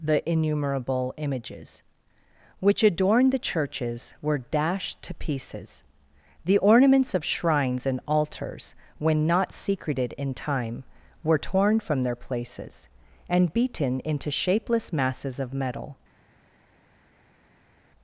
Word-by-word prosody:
The 155 Hz, 0 st, +1 dB
"innumerable 140 Hz, -5 st, -1 dB
images" 140 Hz, -5 st, -6 dB, 0.8 s
which 200 Hz, +3 st, +3 dB
adorned 215 Hz, +6 st, +5 dB
the 265 Hz, -, 0 dB
churches 130 Hz, -, -3 dB
were 150 Hz, -1 st, 0 dB
dashed 160 Hz, +8 st, -2 dB
to 180 Hz, -, -7 dB
pieces; 140 Hz, -5 st, -5 dB, 0.6 s
the 195 Hz, +3 st, +5 dB
ornaments 255 Hz, +4 st, +6 dB
of 180 Hz, -, 0 dB
shrines 140 Hz, -8 st, +1 dB
and 130 Hz, -1 st, 0 dB
altars, 150 Hz, 0 st, -2 dB, 0.2 s
when 155 Hz, 0 st, +2 dB
not 175 Hz, +3 st, +2 dB
secreted 145 Hz, -11 st, -1 dB
in 135 Hz, -1 st, -3 dB
time, 130 Hz, -3 st, -3 dB, 0.4 s
were 160 Hz, 0 st, +4 dB
torn 200 Hz, +8 st, +2 dB
from 150 Hz, -11 st, -1 dB
their 125 Hz, -1 st, -1 dB
places, 120 Hz, -, -7 dB, 0.4 s
and 180 Hz, -2 st, +3 dB
beaten 150 Hz, -, 0 dB
into 150 Hz, -1 st, -2 dB
shapeless 220 Hz, +8 st, +1 dB
masses 130 Hz, -3 st, -2 dB
of 135 Hz, -1 st, -5 dB
metal. 135 Hz, +1 st, -5 dB
150 Hz, 115 wpm, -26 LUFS, 130-185 Hz, 0.8 s, ornaments